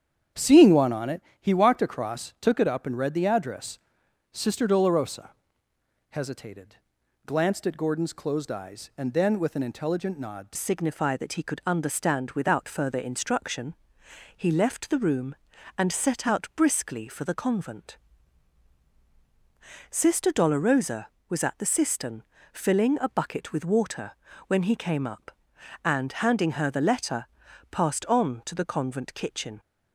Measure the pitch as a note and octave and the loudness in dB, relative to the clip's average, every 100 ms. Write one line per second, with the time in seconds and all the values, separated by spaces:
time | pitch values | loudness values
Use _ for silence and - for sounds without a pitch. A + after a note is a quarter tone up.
0 | _ _ _ - - D4 B3+ D#3 C3 A2+ | _ _ _ -6 8 12 12 10 4 0
1 | A#2 E3+ _ _ - F#3 A3 B3 E3+ - | -4 -6 _ _ 0 6 4 4 -2 -2
2 | A2 A#2 - _ - A#3+ F#3 C3 C#3 A#2+ | -6 -6 -12 _ 0 2 2 0 -4 -4
3 | C#3 D#3+ F#3 A3+ C#3 F#2+ - - _ _ | -2 0 0 0 -2 -10 -14 -16 _ _
4 | _ _ _ - A3 - A3+ G3 F#3+ E3+ | _ _ _ -4 -4 0 2 4 4 2
5 | B2 - - _ _ _ _ _ _ _ | 0 -8 -18 _ _ _ _ _ _ _
6 | _ D3+ C3+ B2+ A2+ G2 G2 _ _ _ | _ -8 -8 -10 -14 -18 -20 _ _ _
7 | _ _ - D3+ F3 G3 F#3 D3+ D#3+ D#3 | _ _ -4 0 2 0 -4 -2 -2 -2
8 | E3 - D#3 D3 C#3 G#2+ F#2+ G#2 - - | -4 -4 -4 -4 -4 -10 -10 -16 -18 -6
9 | B2+ C3+ G3 G#3+ D#3+ D3 B2 - D3+ F3 | -2 2 2 2 -2 -2 -6 -4 -4 -2
10 | F#3+ E3 A#2 G2+ G2+ - - F3+ D#3+ - | -4 -6 -10 -10 -12 -8 -4 -2 -2 0
11 | D3 C3 - - - D3 - F3 D3 - | -2 -2 -6 -8 -6 -6 -2 -2 -2 -2
12 | F3 C#3 B2+ C#3 C#3 D#3+ - - C#3 B2+ | -2 -2 -2 -2 0 0 -2 -4 -4 -4
13 | B2+ B2 - - - - C#3+ - _ _ | -6 -8 -4 -4 -4 -10 -10 -14 _ _
14 | - - - _ F3+ D#3+ A#3 - - D4 | -20 -20 -20 _ 0 2 0 -2 -6 -2
15 | G3+ C3 B2+ - _ - - - F#3 - | 0 -2 -4 -12 _ -20 -12 -2 -2 0
16 | C#4 A#3+ B3 G#3 - - D#4 - - B2 | -2 0 -2 -2 -4 0 2 2 -6 -10
17 | A2 - D3 E3+ B3+ A3+ D3 G#2+ - - | -10 -8 -6 -4 -2 -4 -6 -14 -18 -20
18 | _ _ _ _ _ _ _ _ _ _ | _ _ _ _ _ _ _ _ _ _
19 | _ _ _ _ _ _ - - - - | _ _ _ _ _ _ -20 -20 -10 2
20 | E4 - F#4 D4+ E3 C#3+ F#3+ C4+ F3 A2+ | 2 2 0 4 4 4 4 2 2 -6
21 | G#2+ _ _ E3+ D3 _ G#3 - D#4 - | -10 _ _ -2 -2 _ -4 0 0 -2
22 | B2+ A2 _ _ - - - F#3+ A#3 D4 | -8 -12 _ _ -20 -4 0 2 2 0
23 | B3+ - D#3 - - D#3 E3 A3 G#3 - | 0 -2 -2 -8 -6 -6 0 0 0 -8
24 | G#2 _ _ - - F#3+ F#3 A3+ F3+ D3+ | -12 _ _ -20 -2 0 2 -2 0 -2
25 | B2+ G#2 - _ _ _ - - E3+ C#3 | -2 -8 -16 _ _ _ -20 -6 -2 -2
26 | C3 - A3+ A#3 E3 B2+ D3 C#3 D#3+ B3 | -2 -2 0 2 0 0 -2 2 0 0
27 | - B2 - _ - - _ - E3 - | -2 -8 -8 _ -20 -20 _ -2 0 -2
28 | - A#3+ F3 A#2 - F3 F3 D#3+ C3 C3 | 0 2 2 -4 -8 -6 -4 -2 -4 -6
29 | B2 - D#3 - B2 G#2+ _ _ _ | -10 -8 -8 -8 -12 -12 _ _ _